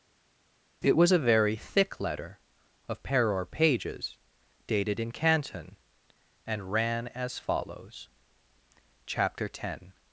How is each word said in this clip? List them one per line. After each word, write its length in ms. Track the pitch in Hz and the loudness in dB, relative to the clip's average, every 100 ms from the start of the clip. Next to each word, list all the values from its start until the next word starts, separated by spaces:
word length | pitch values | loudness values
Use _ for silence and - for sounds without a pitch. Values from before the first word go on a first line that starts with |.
| _ _ _ _ _ _ _ _ | _ _ _ _ _ _ _ _
It 140 | 143 143 | 2 6
was 160 | 170 | 6
a 160 | 180 123 | 6 6
very 260 | 110 107 | 6 4
thick 480 | 107 - - 196 - | 0 -2 0 0 -2
letter, 380 | 95 76 85 92 _ _ _ _ - | -4 -4 -8 -14 _ _ _ _ -8
of 160 | 107 | -8
peror 420 | - 135 113 95 | -2 2 2 0
pages, 680 | 90 - 160 117 - - - - _ _ _ _ | -2 2 2 2 -2 -8 -12 -14 _ _ _ _
dated 360 | - 104 101 104 | -2 0 0 -2
in 100 | 117 | -4
Canton, 640 | - 160 160 - 92 82 - _ _ _ _ _ _ - | -2 0 0 -2 -12 -14 -20 _ _ _ _ _ _ -8
and 240 | 107 92 | -6 -2
ran 380 | 107 117 117 120 | -2 0 -2 -6
as 280 | 127 127 - | -6 -8 -6
follows: 720 | - 87 - 82 98 - - _ _ _ _ _ _ _ _ _ | -2 -2 -2 -12 -14 -18 -20 _ _ _ _ _ _ _ _ _
CHAPTER 440 | - - 98 - 107 | -8 -2 -2 -2 -8
ten 420 | - 98 78 92 _ _ | -6 -8 -8 -12 _ _